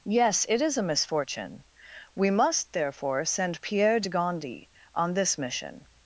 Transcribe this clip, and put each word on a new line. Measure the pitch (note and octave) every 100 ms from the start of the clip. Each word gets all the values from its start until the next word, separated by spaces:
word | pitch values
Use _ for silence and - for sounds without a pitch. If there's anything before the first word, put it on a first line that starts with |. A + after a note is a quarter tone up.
"Yes, | - A#3 A#3 F#3+ -
it | A#3
is | D#4 B3
a |
misfortune. | F#3 D3 - D#3 C#3 - F2 - - _ - - -
We | - G3
must | G3 C#4+ D#4+ -
therefore | F3+ D3 - C#3 C3
send | D#3+ - F3+ D#3+
Pierre | - G3+ G#3 A3+
de | F#3+
Gondy | F3 F3 F3 C#3+ F#2+ - - -
on | - E3+
this | F3+ F3+ -
mission." | B2+ - C#2+ - - _